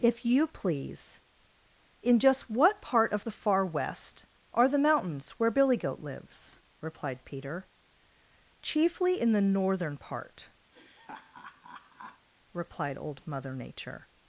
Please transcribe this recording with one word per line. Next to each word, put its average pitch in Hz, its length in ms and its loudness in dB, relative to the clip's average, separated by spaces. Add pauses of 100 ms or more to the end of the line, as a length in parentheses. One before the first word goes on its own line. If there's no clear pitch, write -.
"If 240 240 2
you 262 220 4
please, 139 720 -6 (800)
in 240 160 6
just 262 320 4
what 277 320 4
part - 320 2
of 208 140 -4
the 226 80 -6
Far 190 340 2
West - 600 -6 (280)
are 254 140 6
the 277 100 2
mountains 240 520 0
where 226 200 0
Billy 262 260 4
Goat 147 220 -4
lives?" - 640 -12 (200)
replied 143 440 -8
Peter. 139 420 -10 (960)
"Chiefly 349 580 2
in 226 120 4
the 208 80 4
northern 190 560 0
part," - 540 -10 (2000)
replied 156 440 -4
Old 147 300 -10
Mother 135 300 -6
Nature. - 500 -12 (220)